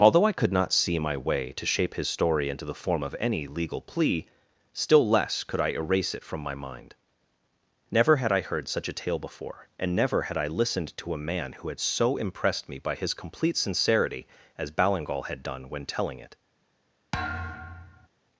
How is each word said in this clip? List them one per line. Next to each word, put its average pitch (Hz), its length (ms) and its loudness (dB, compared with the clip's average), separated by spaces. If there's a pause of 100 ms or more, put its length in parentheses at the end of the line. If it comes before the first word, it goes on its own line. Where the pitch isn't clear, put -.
Although 113 240 8
I 214 60 2
could 101 200 2
not 92 220 2
see - 240 0
my 78 180 0
way 67 400 -2
to - 100 -8
shape - 280 -2
his 78 160 -4
story 78 400 2
into 69 160 -6
the 73 80 -6
form 82 300 -2
of 71 160 -6
any 104 260 0
legal 80 360 -4
plea, 151 440 -2 (480)
still 147 340 6
less 107 360 2
could - 180 -4
I 80 80 2
erase 82 460 0
it - 100 -12
from 80 160 -6
my 71 140 -4
mind. 65 400 -12 (960)
Never 117 240 6
had 127 160 0
I 95 100 4
heard 76 260 -2
such - 220 -4
a 85 40 -8
tale 85 260 -2
before, - 480 -10 (100)
and 90 180 0
never 107 280 2
had 80 160 -4
I 76 80 0
listened 85 500 0
to - 160 -6
a 78 60 -4
man 76 340 -4
who - 160 -8
had 76 100 -8
so - 380 0
impressed - 500 -2
me 69 120 -10
by 76 160 -4
his 85 180 -4
complete - 440 -2
sincerity 92 680 2 (320)
as 76 140 -4
Ballingall 78 560 2
had 69 160 -8
done 67 260 -6
when 71 160 -6
telling 73 320 -2
it. 58 180 -18 (2000)